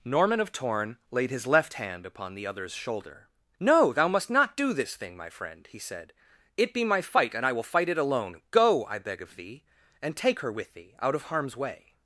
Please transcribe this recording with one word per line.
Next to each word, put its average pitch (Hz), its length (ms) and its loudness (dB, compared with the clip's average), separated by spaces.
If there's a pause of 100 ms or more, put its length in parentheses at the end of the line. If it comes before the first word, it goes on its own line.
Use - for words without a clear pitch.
Norman 180 360 4
of 214 120 -2
Torn 110 460 -2 (140)
laid 123 180 0
his 123 160 -6
left 151 280 4
hand 92 320 -10
upon 95 280 -12
the 101 140 -8
other's 98 260 -8
shoulder. 101 540 -8 (320)
"No, 269 340 6
thou 151 140 4
must 185 220 0
not 262 280 2
do 277 160 0
this 127 220 -2
thing, 90 200 -12
my 85 140 -12
friend," 82 400 -12
he - 80 -18
said. 87 360 -12 (440)
"It 240 160 0
be 240 100 -2
my 202 180 2
fight 131 340 0
and 117 100 -2
I 131 60 2
will 117 120 -2
fight 175 260 0
it 175 80 0
alone. 127 520 -2
Go, 220 360 6
I 107 120 -8
beg 98 240 -8
of 90 140 -14
thee, 98 280 -14 (380)
and 151 160 -6
take - 220 0
her 127 120 -4
with 104 220 -8
thee, 87 260 -20
out 135 140 0
of 147 100 -2
harm's 143 320 -4
way." 123 380 -8 (120)